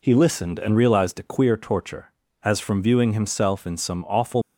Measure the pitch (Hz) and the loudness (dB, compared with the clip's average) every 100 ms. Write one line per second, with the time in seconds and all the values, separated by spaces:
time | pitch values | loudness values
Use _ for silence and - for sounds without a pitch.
0 | - 123 165 - 87 82 107 107 123 104 | 4 4 4 0 -6 -6 0 2 4 4
1 | 92 - - - 127 110 - 98 - - | 0 -4 -8 0 2 0 -2 -4 -4 -16
2 | - _ _ _ 107 104 - 98 104 123 | -18 _ _ _ -2 -2 -2 0 2 2
3 | 120 107 104 - 101 98 87 85 - 90 | 2 0 -4 0 0 -2 -6 -8 -6 -8
4 | 87 104 120 123 - | -2 -2 0 -4 -4